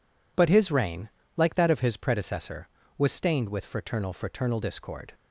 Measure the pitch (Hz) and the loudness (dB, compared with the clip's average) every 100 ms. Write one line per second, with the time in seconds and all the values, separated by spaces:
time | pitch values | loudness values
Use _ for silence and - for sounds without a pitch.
0 | _ _ _ - 170 202 196 139 95 85 | _ _ _ 2 6 6 6 0 0 -4
1 | 110 _ _ - 165 - 170 156 127 - | -10 _ _ 0 2 4 2 4 0 0
2 | - 110 - 92 - 78 - _ _ - | -2 -2 -2 -6 -6 -12 -14 _ _ 0
3 | 143 - 175 151 104 101 - 110 - 113 | 0 2 0 0 0 -4 -4 -8 -4 -4
4 | 95 90 98 - 127 113 101 - - 78 | -4 -6 -8 -4 -2 -2 -4 -6 -10 -12
5 | - - _ | -12 -20 _